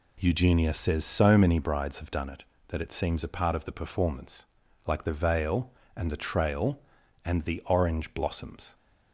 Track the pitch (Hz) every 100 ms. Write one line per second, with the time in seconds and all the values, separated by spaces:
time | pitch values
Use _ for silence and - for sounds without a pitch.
0 | _ - 90 80 90 85 80 - - 80
1 | - - 104 104 92 82 76 73 71 -
2 | 78 78 69 67 - _ _ 80 82 -
3 | 90 82 82 - 85 80 - - - -
4 | 87 65 - - - _ _ _ - 78
5 | - 76 85 82 78 104 127 _ _ -
6 | 87 73 - 92 78 71 110 143 _ _
7 | _ _ 90 87 78 85 - 90 87 80
8 | 78 - 78 - - - - _ _ _
9 | _